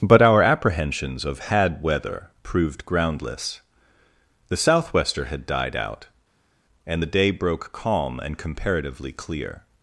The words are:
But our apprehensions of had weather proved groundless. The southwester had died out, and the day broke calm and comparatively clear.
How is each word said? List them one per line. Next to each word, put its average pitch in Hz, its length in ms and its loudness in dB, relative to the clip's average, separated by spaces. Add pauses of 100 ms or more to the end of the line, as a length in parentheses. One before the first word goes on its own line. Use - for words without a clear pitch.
But 110 200 8
our 110 180 8
apprehensions 80 840 0
of 69 120 -4
had 92 460 0
weather 73 480 -4 (100)
proved 80 440 -2
groundless. 78 760 -4 (880)
The 90 80 -2
southwester 156 680 2
had 69 200 -8
died 64 300 -4
out, 53 320 -8 (800)
and 82 160 -2
the 78 120 -4
day 98 180 4
broke 85 420 -4
calm 73 480 -4
and - 180 -8
comparatively 71 720 -4
clear. 62 540 -10 (180)